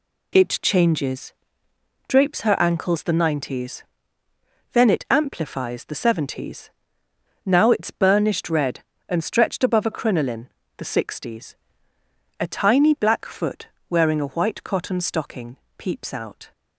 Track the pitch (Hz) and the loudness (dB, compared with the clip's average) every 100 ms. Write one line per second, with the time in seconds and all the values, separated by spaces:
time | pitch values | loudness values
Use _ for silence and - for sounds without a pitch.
0 | _ _ _ 190 180 - - 185 170 156 | _ _ _ 4 4 0 -2 2 2 2
1 | 135 131 - _ _ _ _ _ _ _ | -2 -6 -12 _ _ _ _ _ _ _
2 | - 262 285 - 214 - 175 170 - 170 | 2 2 2 -2 -2 2 2 0 -2 -2
3 | - 165 165 147 - 131 123 - _ _ | 0 0 2 -2 -4 -6 -6 -12 _ _
4 | _ _ _ _ _ _ _ 240 247 180 | _ _ _ _ _ _ _ 4 4 4
5 | - - 294 - 151 139 123 123 - 151 | 2 0 0 -6 -6 -4 -6 -8 -10 -2
6 | 233 185 139 - 127 - - _ _ _ | 0 0 -4 -6 -10 -12 -18 _ _ _
7 | _ _ _ _ - 180 220 - - _ | _ _ _ _ 0 4 4 2 -2 _
8 | 190 202 214 202 - 160 135 - _ _ | 4 4 2 -2 -2 0 0 -4 _ _
9 | - 175 - - 220 - 233 220 214 - | -4 -2 0 0 0 2 2 2 0 -4
10 | 220 180 135 113 117 _ _ - 139 - | 0 0 0 -4 -12 _ _ -14 -2 -2
11 | - - 120 113 - _ _ _ _ _ | -2 -8 -10 -12 -14 _ _ _ _ _
12 | _ _ _ _ 175 - 196 262 302 302 | _ _ _ _ -8 0 2 4 4 4
13 | 214 - - - 151 - - _ _ 170 | 2 0 -6 -6 -6 -6 -18 _ _ 2
14 | 160 151 139 165 170 - - 185 - 180 | 2 2 -2 -2 -2 -4 -4 -4 -2 -4
15 | - 131 - 135 120 123 _ - 185 151 | -2 -4 -6 -10 -12 -16 _ -8 -6 -6
16 | - 123 110 - - _ _ | -8 -8 -10 -14 -20 _ _